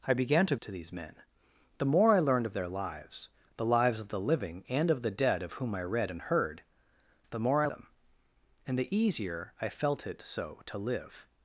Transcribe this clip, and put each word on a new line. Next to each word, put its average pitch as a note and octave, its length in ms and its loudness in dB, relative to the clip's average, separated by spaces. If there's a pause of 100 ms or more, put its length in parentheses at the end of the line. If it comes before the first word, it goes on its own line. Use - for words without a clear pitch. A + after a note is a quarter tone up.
I C3 120 2
began C#3 320 2
to D3+ 140 2
to - 100 -12
these F2+ 220 -8
men. E2 220 -10 (640)
The C#3 80 0
more G3+ 280 6
I F#3+ 40 6
learned C3 260 4
of G2+ 80 -4
their F#2 160 -2
lives, F2+ 640 -8 (260)
the A2+ 80 -2
lives A#2+ 360 4
of G#2 80 -10
the G2 120 -2
living G2 480 -2
and D#3 220 2
of C3+ 100 2
the A#2 100 0
dead G2+ 320 2
of E2+ 120 -8
whom A#2 200 -2
I F#2 80 -4
read G2 280 -2
and E2 120 -8
heard, G2 400 -2 (680)
the A2+ 80 -6
more C3+ 240 2
I D3+ 80 2
them, - 180 -10 (800)
and B2+ 100 -2
the C3 160 -2
easier G#2 680 -2
I A2 80 -4
felt - 360 -2
it F#2+ 160 -8
so D#2+ 440 -8
to - 120 -10
live. G2+ 480 -6 (180)